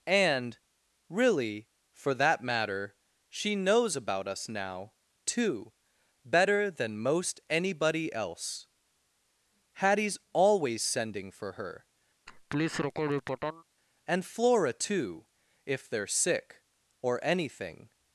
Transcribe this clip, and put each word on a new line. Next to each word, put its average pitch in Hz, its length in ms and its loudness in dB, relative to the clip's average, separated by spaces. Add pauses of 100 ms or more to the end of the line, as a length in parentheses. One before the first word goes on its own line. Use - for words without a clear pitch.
"And, 151 520 2 (520)
really, 151 600 2 (220)
for - 240 -2
that 139 280 2
matter, 107 520 -2 (340)
she - 260 -4
knows 196 400 2
about 98 320 -4
us 98 220 -6
now, 98 440 -8 (340)
too, 139 460 -2 (520)
better 196 460 4
than 110 280 -4
'most 156 400 0 (100)
anybody 160 600 0
else. - 560 -8 (1040)
Hattie's 202 440 2 (160)
always 160 500 4
sending 104 480 -4
for 95 220 -10
her, - 320 -12 (2250)
and 180 180 0
Flora, 226 480 4
too, 113 540 -4 (400)
if 135 240 -4
they're 104 180 -2
sick, - 540 -2 (400)
or 123 220 -2
anything. 143 680 -4 (240)